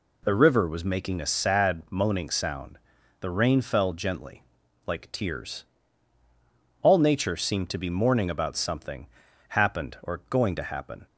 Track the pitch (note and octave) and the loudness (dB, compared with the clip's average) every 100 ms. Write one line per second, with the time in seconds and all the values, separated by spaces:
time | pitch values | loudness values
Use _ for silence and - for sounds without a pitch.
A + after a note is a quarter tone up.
0 | _ _ - G2+ D3+ B2 F2 E2 F#2 F#2+ | _ _ -2 6 6 6 0 -2 -2 -2
1 | F#2 F#2 D2 - G2+ G2 G2 E2+ - F#2 | -2 -4 -4 -2 2 2 2 0 -6 -2
2 | G#2 G2 D2+ - E2 C#2 C2 - _ _ | 0 0 -4 -4 -4 -6 -12 -18 _ _
3 | _ _ F#2 F2+ A#2+ C3+ B2 A2 F#2+ E2 | _ _ -6 2 4 4 2 0 0 -2
4 | F#2+ F2 C#2 - _ _ _ _ - E2+ | -4 -6 -10 -18 _ _ _ _ -8 -8
5 | - - F#2+ C#2 A1 - - _ _ _ | -8 -6 -4 -6 -10 -14 -16 _ _ _
6 | _ _ _ _ _ _ _ _ D#3 F#3 | _ _ _ _ _ _ _ _ 6 6
7 | D3+ C#3+ - E2 - G2+ F2+ F#2 F2+ F2+ | 6 2 -2 -4 -2 -2 -4 -4 -4 0
8 | A#2+ B2 F2+ E2 D#2 B1 - D#2 - C#2 | 2 2 0 -2 -4 -4 -6 -6 -8 -12
9 | C2+ _ _ _ _ G#2+ G2+ E2+ C2 - | -14 _ _ _ _ 0 2 0 -8 -8
10 | - F2 _ B2+ A2+ D#2 C#2+ C#2 C2+ G1+ | -8 -8 _ 0 2 0 -6 -8 -10 -16
11 | - | -16